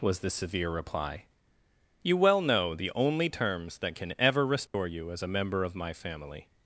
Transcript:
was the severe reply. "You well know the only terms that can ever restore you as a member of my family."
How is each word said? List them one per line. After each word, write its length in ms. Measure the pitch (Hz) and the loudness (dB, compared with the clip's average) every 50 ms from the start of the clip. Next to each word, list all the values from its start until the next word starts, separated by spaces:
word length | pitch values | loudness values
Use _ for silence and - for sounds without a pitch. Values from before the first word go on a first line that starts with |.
was 180 | - 101 92 - | 2 2 0 2
the 100 | - 95 | -2 -4
severe 420 | - - 95 85 - 90 85 85 | -4 -4 -6 -4 -2 -2 -2 0
reply. 540 | 82 85 80 - - - - 147 - - - _ _ _ _ _ _ _ _ _ _ _ _ _ _ _ | -2 -4 -4 -4 -4 -4 -4 -4 -6 -8 -14 _ _ _ _ _ _ _ _ _ _ _ _ _ _ _
"You 160 | _ 180 180 | _ 0 4
well 240 | 180 190 196 202 196 | 6 6 6 6 6
know 320 | 180 143 120 101 90 85 80 | 4 4 4 4 4 0 -2
the 180 | 82 92 90 - | -4 -4 -4 0
only 340 | 113 127 147 156 160 170 165 | 2 2 2 4 2 0 -2
terms 480 | - - 120 104 92 87 85 85 - | 0 0 0 0 0 -2 -6 -10 -8
that 160 | - - 90 82 | -6 -6 -6 -4
can 220 | - 95 87 87 | -6 -8 -8 0
ever 300 | - 123 135 135 143 139 | 4 4 4 6 4 2
restore 400 | 131 139 135 - _ - 101 92 | 2 0 -2 -4 _ -4 -4 -4
you 240 | 87 85 82 82 85 | -2 -4 -6 -6 -6
as 100 | 85 85 | -6 -6
a 60 | 92 | -4
member 360 | 90 95 98 98 98 95 95 92 | -2 0 0 0 0 0 0 0
of 120 | 90 90 | -2 -2
my 180 | 92 85 85 85 | -4 -6 -6 -6
family." 560 | - - - 80 76 73 71 71 76 - _ _ _ _ | -8 -8 -8 -8 -8 -10 -10 -12 -12 -14 _ _ _ _